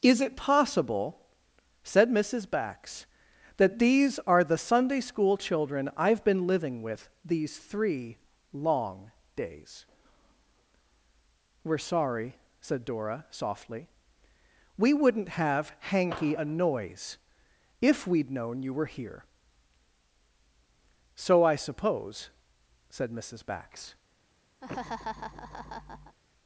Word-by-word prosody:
"Is 255 -2 +8
it 270 -1 -1
possible," 285 0 +1 0.5
said 205 +5 +6
Missus 210 0 0
Bax, - - -6 0.5
"that 195 +3 +5
these 265 +2 +5
are 180 -1 +6
the 165 -1 +1
Sunday 255 +7 +2
school 205 -5 +2
children 150 -8 -2
I've 210 +2 +3
been 190 -4 +3
living 155 -11 -1
with 110 -1 -9
these 165 -4 -3
three 135 - -4 0.3
long 130 - -2 0.2
days?" - - -10 1.8
"We're 160 -1 -1
sorry," 135 -8 -2 0.2
said 140 -6 -5
Dora, 110 -1 -6
softly; - - -8 0.9
"we 230 +8 +5
wouldn't 245 -10 +3
have 150 -2 -1
hanky 175 -5 0
a 155 0 -2
noise 150 - -3 0.6
if 260 -3 +4
we'd 155 -7 +1
known 125 0 -6
you 130 0 -5
were 155 +3 -2
here." - - -12 1.9
"So 175 - +6
I 160 -2 +6
suppose," 145 - -4 0.6
said 125 - -5
Missus 115 -1 -11
Bax. - - -12
170 Hz, 100 wpm, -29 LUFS, 135-210 Hz, 1.9 s, Is